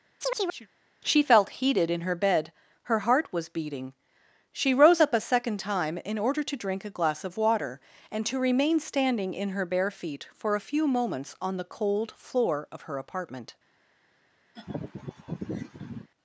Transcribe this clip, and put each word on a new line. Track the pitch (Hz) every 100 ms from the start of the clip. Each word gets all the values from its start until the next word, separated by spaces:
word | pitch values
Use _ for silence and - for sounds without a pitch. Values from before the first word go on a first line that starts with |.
| _ _ 539 480 359 - 220 _ _ _ -
She | 302
felt | 285 226 196
heated | - 262 220 165
in | 170
her | 170 175
bed; | 196 175 - _ _ _
her | - 220
heart | 196 269 311
was | 175 160
beating. | 165 151 139 131 - _ _ _ _ _
She | - 277
rose | 254 302 349
up | 302
a | 220
second | - 247 240 208
time | 208 196 156 175
in | - 214
order | 220 285
to | 285 262
drink | 196 190
a | 208
glass | 196 160 151
of | 185 196
water, | 220 226 139 131 - - -
and | 214 220
to | 262
remain | 254 247 294 320
standing | - 277 262 233 190
in | - 202
her | 190
bare | 175 180 196
feet | - 170 139 -
for | - 214
a | 208 -
few | 294 302
moments | 247 240 135 143 -
on | 190 185
the |
cold | 175 - 208 202 220 -
floor | - 254 220 147 151
of | -
her | - 139
apartment. | 135 185 180 127 127 - _ _ _ _ _ _ _ _ _ - - - - - - - - - - - - - - - - _